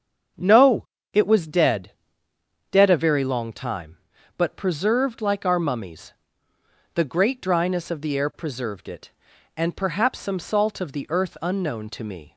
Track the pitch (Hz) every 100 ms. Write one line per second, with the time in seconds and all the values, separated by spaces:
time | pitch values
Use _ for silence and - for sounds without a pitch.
0 | _ _ _ - 180 220 277 151 - _
1 | _ 202 190 214 160 175 147 104 90 _
2 | _ _ _ _ _ _ _ 190 196 160
3 | 160 147 135 123 117 - 127 98 80 82
4 | _ _ _ - 175 - 190 151 202 240
5 | 262 - 208 202 185 180 160 123 95 82
6 | - _ _ _ _ _ _ _ _ -
7 | 147 170 214 262 185 170 180 180 - 156
8 | 147 139 143 - 160 123 120 98 - 85
9 | - _ _ _ _ - 170 - 190 156
10 | 240 - - 190 - 208 214 - 165 139
11 | - 175 185 - 175 196 170 113 107 -
12 | 107 90 76